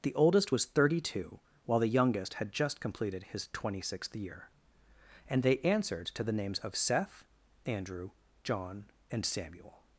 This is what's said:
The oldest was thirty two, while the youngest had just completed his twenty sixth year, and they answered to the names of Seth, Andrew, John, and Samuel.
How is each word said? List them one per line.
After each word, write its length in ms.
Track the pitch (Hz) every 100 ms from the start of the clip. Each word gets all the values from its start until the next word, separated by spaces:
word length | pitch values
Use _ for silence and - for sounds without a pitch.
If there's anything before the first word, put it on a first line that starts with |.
The 120 | 143
oldest 380 | 139 156 196 -
was 140 | 120
thirty 360 | - - 147 165
two, 400 | - 101 80 - _ _
while 160 | - 117
the 140 | 113
youngest 400 | 123 127 104 92
had 180 | - 107
just 260 | - 147 -
completed 460 | 110 - 107 95
his 240 | - 101 -
twenty 320 | - 110 98
sixth 340 | - 92 -
year, 340 | 113 95 - - _ _ _ _ - - - -
and 140 | 131
they 160 | 127 135
answered 480 | 170 214 190 85 90
to 160 | -
the 100 | 110
names 260 | 107 98 95
of 160 | 107
Seth, 500 | - - 127 190 - - _ _ _
Andrew, 460 | - 107 92 90 92 _ _ _
John, 480 | - 107 90 101 104 _ _
and 160 | 120
Samuel. 580 | 95 - 85 87 92 - _